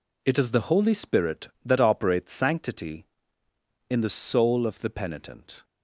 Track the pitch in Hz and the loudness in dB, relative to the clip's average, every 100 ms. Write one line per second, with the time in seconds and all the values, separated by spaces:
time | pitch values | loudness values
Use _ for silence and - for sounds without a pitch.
0 | _ _ - 131 123 117 - 180 208 214 | _ _ 0 0 2 0 2 0 2 0
1 | - 110 85 78 - _ 120 127 117 107 | 0 0 0 -6 -14 _ -2 4 4 2
2 | 98 90 - - 135 160 - - 80 80 | 0 0 -2 -2 0 -2 -6 -8 -10 -12
3 | _ _ _ _ _ _ _ _ _ 123 | _ _ _ _ _ _ _ _ _ -2
4 | 110 - - 127 117 123 113 - 110 - | 0 2 2 4 2 2 -2 -4 -8 -6
5 | 92 76 - 57 - - _ _ | -8 -8 -12 -18 -20 -20 _ _